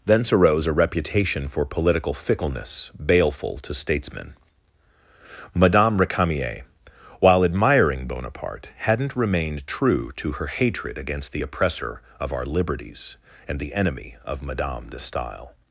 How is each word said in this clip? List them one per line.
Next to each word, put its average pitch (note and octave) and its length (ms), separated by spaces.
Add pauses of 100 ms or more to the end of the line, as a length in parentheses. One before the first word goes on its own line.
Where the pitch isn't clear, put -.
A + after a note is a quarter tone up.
Thence A2+ 280
arose D#2+ 340
a D#2+ 60
reputation E2 720
for D2 180
political E2 480
fickleness - 880
baleful D#2 600
to - 140
statesmen. - 600 (1200)
Madame G2+ 460
Récamier, D2+ 640 (560)
while F#2 240
admiring F2 640
Bonaparte, - 680
hadn't A#2+ 380
remained E2 540
true C#2+ 480
to D2+ 180
her D2+ 140
hatred - 500
against C#2+ 360
the C#2+ 100
oppressor B1+ 600 (180)
of C#2+ 120
our B1+ 120
liberties C2+ 720 (320)
and D2 100
the D2 140
enemy E2+ 520
of C#2 180
Madame C2+ 480
de A#1+ 80
Staël. A#1+ 520 (200)